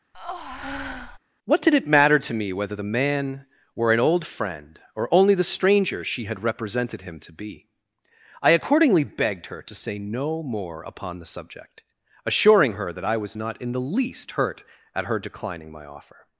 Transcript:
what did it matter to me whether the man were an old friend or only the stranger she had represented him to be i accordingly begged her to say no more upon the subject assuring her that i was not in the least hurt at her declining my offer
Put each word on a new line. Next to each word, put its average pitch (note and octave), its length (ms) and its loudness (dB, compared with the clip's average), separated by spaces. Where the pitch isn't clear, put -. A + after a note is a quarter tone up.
what D#4 180 2
did D4 100 6
it C4+ 140 2
matter D3 320 8
to - 160 -4
me G2+ 180 -2
whether G2+ 220 -2
the G2+ 100 -6
man C3+ 640 -2
were A#2 160 4
an A#2 80 4
old E3 260 2
friend D#2+ 540 -8
or A2+ 180 -2
only G3 200 6
the F3 100 0
stranger F#3 580 2
she A2 220 -6
had G2+ 180 -6
represented A2+ 600 -4
him E2 180 -12
to - 100 -18
be F#2+ 380 -14
i D3 80 6
accordingly G#3 540 4
begged G#2 420 -4
her E2 160 -12
to - 120 -16
say G#2 240 -6
no C3+ 440 -4
more F#2+ 400 -6
upon F2 380 -8
the E2 40 -14
subject - 600 -12
assuring F#3 460 6
her G2 200 -4
that F2 120 -8
i A2 120 0
was G#2+ 200 -4
not A2 260 -6
in B2 120 -4
the B2+ 100 -2
least F#3+ 500 -4
hurt A2+ 320 -2
at F#2 120 -4
her G#2+ 140 -2
declining F2 520 -10
my D2+ 120 -14
offer C#2+ 420 -18